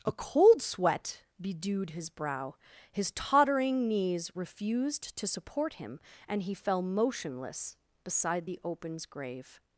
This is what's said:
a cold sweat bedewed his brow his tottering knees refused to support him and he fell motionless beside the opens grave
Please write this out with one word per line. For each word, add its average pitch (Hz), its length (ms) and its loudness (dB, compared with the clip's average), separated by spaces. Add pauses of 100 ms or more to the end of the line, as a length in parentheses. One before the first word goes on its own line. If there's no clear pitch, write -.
a - 80 -2
cold 370 500 6
sweat - 600 0 (160)
bedewed 190 520 -4
his 160 180 -8
brow 139 460 -6 (360)
his 196 200 0
tottering 262 760 4
knees 185 480 0
refused 233 800 -4
to - 120 -4
support - 460 -4
him 127 260 -10 (280)
and 208 160 -4
he 190 100 -4
fell 185 280 0
motionless 185 960 -2 (260)
beside 175 440 -2
the 175 180 -8
opens 160 420 -6
grave 131 540 -10 (180)